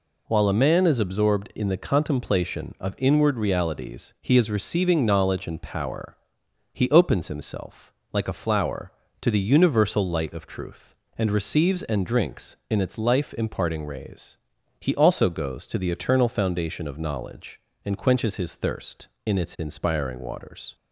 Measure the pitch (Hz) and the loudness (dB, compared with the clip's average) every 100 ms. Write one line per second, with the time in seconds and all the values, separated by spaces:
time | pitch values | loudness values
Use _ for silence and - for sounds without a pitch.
0 | _ _ _ 110 104 101 139 170 185 123 | _ _ _ 2 4 4 4 4 4 2
1 | 95 95 107 104 101 - 104 95 - 143 | 0 2 2 2 -2 -4 -2 -2 0 0
2 | 151 131 - 95 90 - 73 - 95 - | 2 -2 2 0 0 -6 -8 -6 -6 0
3 | 131 151 147 127 104 90 85 73 60 60 | 2 4 4 2 0 2 0 -2 -8 -10
4 | - _ - 127 110 104 - 170 180 170 | -14 _ 2 4 4 -2 -2 -2 2 2
5 | 110 101 95 92 - 80 - 82 69 50 | 4 4 2 0 -4 -8 -6 -4 -4 -6
6 | - _ _ _ _ _ _ - 123 156 | -12 _ _ _ _ _ _ -2 4 6
7 | 180 101 - 73 - - - - - _ | 6 0 -2 -8 -6 -10 -12 -18 -20 _
8 | _ 104 98 90 - 107 78 - - _ | _ -4 -2 -4 0 0 0 -4 -12 _
9 | _ _ - 104 98 147 175 117 104 107 | _ _ 2 2 4 6 6 4 2 2
10 | 92 82 80 82 - - 57 - - _ | 0 0 -2 -6 -12 -10 -10 -12 -20 _
11 | _ - 107 104 - 151 175 180 - 104 | _ -4 0 0 2 2 2 0 -2 -2
12 | 90 117 76 - - - _ 107 92 - | 0 0 0 -4 -14 -16 _ 0 0 0
13 | 110 131 147 - 113 - 87 80 73 67 | 0 0 -2 -6 -4 -2 -2 -2 -6 -8
14 | 69 - - - _ _ _ _ - - | -10 -14 -18 -20 _ _ _ _ -4 4
15 | 156 - 98 82 69 65 - 104 90 87 | 2 4 0 2 -4 -6 -6 -4 -2 -2
16 | - 131 120 - 95 87 82 - 76 69 | 0 2 2 0 -2 0 -4 -4 -8 -4
17 | 80 69 55 78 - - _ _ 101 101 | -4 -4 -8 -14 -18 -20 _ _ -6 0
18 | - 127 110 - 87 - 85 50 - - | 2 2 0 -2 -6 -4 -4 -4 -10 -16
19 | - _ - 95 92 - 76 - 87 80 | -20 _ -2 -2 -2 -4 -8 -4 -2 0
20 | 67 64 62 50 - - - - _ | -2 -6 -8 -10 -12 -14 -16 -16 _